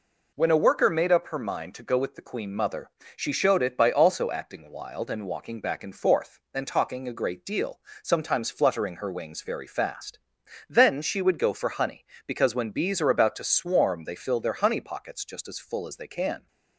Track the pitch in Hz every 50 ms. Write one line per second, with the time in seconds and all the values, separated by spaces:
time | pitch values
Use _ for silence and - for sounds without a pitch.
0 | _ _ _ _ _ _ _ - 160 160 160 156 160 175 - - 240 214 165 160
1 | 170 180 180 170 - - 165 143 117 101 92 85 82 90 - - 117 - 127 127
2 | 135 131 _ - _ - - 120 107 98 98 107 107 98 - 76 - - _ _
3 | - - - - - 151 139 - - 190 196 175 127 127 - - 120 120 - 143
4 | 156 185 180 - 113 92 - 80 85 _ - 82 76 76 73 71 65 64 65 82
5 | 117 - 117 107 104 92 85 78 - - 117 110 92 92 82 - - 98 95 -
6 | - - 147 - - - _ _ _ _ - 135 135 - - 156 - - 131 127
7 | 131 127 117 113 110 92 90 - _ - 208 202 - 58 50 _ _ - - -
8 | _ - 175 156 156 - 151 123 113 - - - 147 135 - 120 107 95 87 -
9 | 104 98 90 87 82 78 78 - - - 85 73 67 - - - 113 82 - -
10 | - - - _ _ _ _ _ _ - - - - _ 143 214 262 220 143 139
11 | 156 - - 202 185 185 175 147 120 107 101 - - 117 - - 127 110 113 -
12 | _ _ - - _ - 135 - 139 127 110 123 117 110 98 139 165 190 196 -
13 | 160 135 120 110 113 110 - - 120 - - - - 175 185 170 127 98 90 82
14 | 80 87 90 - - 135 127 117 110 113 104 - 196 226 233 139 - - 80 -
15 | _ - - - - - - - - - 92 - - _ 117 107 87 80 - -
16 | 78 - - - 185 175 101 - _ _ _ _ _ _ _